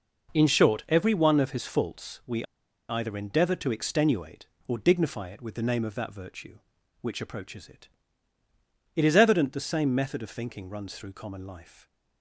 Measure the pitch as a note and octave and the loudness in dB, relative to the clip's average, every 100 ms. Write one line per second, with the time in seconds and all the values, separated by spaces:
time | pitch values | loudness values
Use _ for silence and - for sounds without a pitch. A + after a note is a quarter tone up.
0 | _ _ _ D#3+ D3+ - D#3 G#2+ - E3 | _ _ _ 2 4 6 4 4 2 2
1 | G#3 G3+ D#3 D3+ C3 A#2+ - D3+ F2+ - | 2 4 4 4 2 -4 -2 -2 -2 -6
2 | - - - A#2 - _ _ _ - A2+ | -16 -16 -6 -6 -6 _ _ _ -8 -6
3 | G#2+ G#2 G2+ D3+ E3+ F3+ C#3+ A2+ - D#3 | -4 -6 -2 2 2 0 -2 -4 -2 2
4 | D3+ G#2 D#2 - - _ - A#2+ E3+ F3+ | 2 2 -4 -16 -20 _ -6 0 2 4
5 | D#3+ - F#2 G2+ A#2 A2 A#2 A#2+ A2+ G2+ | 2 -2 -10 -10 -10 -4 -2 0 -2 -4
6 | A2+ G2+ F2+ - - G2+ _ _ _ _ | -8 -10 -14 -14 -18 -20 _ _ _ _
7 | A#2+ - G#2+ A2 F#2+ G2+ - - - _ | -8 -6 -8 -10 -12 -16 -18 -20 -20 _
8 | _ _ _ _ _ _ _ _ _ - | _ _ _ _ _ _ _ _ _ 2
9 | D#3 D#3+ A3 F3 C3+ C#3+ - D#3+ C#3+ B2+ | 4 6 6 4 2 -2 -4 -2 0 0
10 | C3+ C3 A2 - A#2 - F#2 G#2 G2 - | -2 -6 -8 -8 -10 -10 -10 -10 -10 -12
11 | G2 F#2+ G#2+ F#2+ F#2+ F2+ - - _ _ | -14 -12 -12 -10 -12 -14 -18 -20 _ _
12 | _ _ | _ _